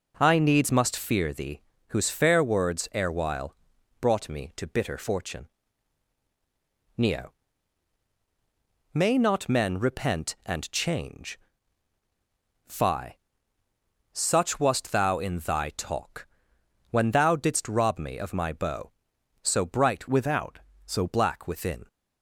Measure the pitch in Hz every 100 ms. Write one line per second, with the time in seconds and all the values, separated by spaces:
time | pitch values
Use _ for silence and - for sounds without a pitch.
0 | _ - 147 165 151 147 139 127 120 -
1 | - 107 80 71 69 73 _ _ _ 113
2 | - - 156 170 135 104 90 85 - 110
3 | 92 82 78 69 71 _ _ _ _ _
4 | 123 107 - 73 69 - 80 - - 69
5 | - 95 - 64 73 _ _ _ _ _
6 | _ _ _ _ _ _ _ _ _ -
7 | 117 69 64 _ _ _ _ _ _ _
8 | _ _ _ _ _ _ _ _ _ 147
9 | 196 262 226 196 - 123 101 92 123 -
10 | 139 85 78 - - 85 - - - 151
11 | 69 - - - _ _ _ _ _ _
12 | _ _ _ _ _ _ _ - 104 71
13 | 62 - _ _ _ _ _ _ _ _
14 | _ - - 170 175 - 143 127 - 107
15 | 95 92 95 87 82 80 76 - - 73
16 | - - - _ _ _ _ _ _ 117
17 | 113 139 156 165 156 147 - 110 113 101
18 | 71 64 - 95 82 78 85 71 - _
19 | _ _ _ _ - 110 90 123 135 101
20 | - 131 135 139 - - - _ - -
21 | 90 113 104 - - 82 92 71 - _
22 | _ _